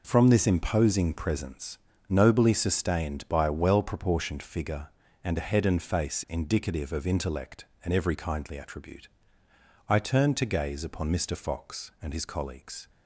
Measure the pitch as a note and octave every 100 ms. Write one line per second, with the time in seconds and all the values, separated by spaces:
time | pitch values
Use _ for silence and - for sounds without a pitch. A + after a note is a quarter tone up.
0 | - B2 B2+ A#2 A2 F2+ - A2 A2+ G2
1 | E2+ - F2+ D2+ C2+ - - - _ _
2 | _ F#2 A2 A2+ A#2 G#2 F#2+ - - F2
3 | D#2 C#2+ - D#2+ D#2 D#2 F2+ G2+ G2 -
4 | F#2 E2+ - D2 - F2 D#2 D2 D2 _
5 | _ _ - E2 - G#2 G2 F2+ - F2+
6 | D2 - - E2 D2+ G#2+ - E2 C#2 D#2
7 | D#2 F#2 F2+ D2 C2 - - _ E2+ F2+
8 | F2 D2+ - D2+ C#2+ D2 C#2 C#2+ C#2+ -
9 | - _ _ _ _ _ _ _ - G#2+
10 | - C3 C#3+ C3+ A#2 F2+ D2 C#2+ D#2+ -
11 | D#2 F2 - F2 - C#2 - - - _
12 | D#2+ D#2+ - E2+ C#2 C2 - - - _